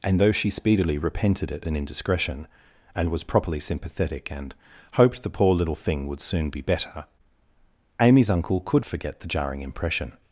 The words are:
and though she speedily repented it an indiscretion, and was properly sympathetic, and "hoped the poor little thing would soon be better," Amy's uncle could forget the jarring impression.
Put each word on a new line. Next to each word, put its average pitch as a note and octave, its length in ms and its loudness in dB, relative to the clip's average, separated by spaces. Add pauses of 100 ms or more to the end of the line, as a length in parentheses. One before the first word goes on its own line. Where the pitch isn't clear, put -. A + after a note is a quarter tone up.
and F#2+ 160 2
though G#2 120 6
she G#2 180 -2
speedily F#2 480 2
repented E2 540 0
it D2 160 -10
an D#2 80 -2
indiscretion, D2 720 -4 (480)
and E2+ 140 0
was E2 140 -2
properly E2+ 360 0
sympathetic, D#2+ 720 -6
and C#2+ 240 -10 (380)
"hoped B2 300 4
the G2+ 60 -4
poor F#2 260 4
little E2 200 0
thing C#2+ 320 -4
would C#2+ 140 -8
soon D#2+ 280 -2
be C2+ 120 -8
better," E2+ 440 -4 (960)
Amy's A#2+ 300 8
uncle F#2 300 0
could - 240 0
forget D2+ 360 -8
the - 80 -12
jarring C#2 340 -4
impression. C#2 560 -6 (140)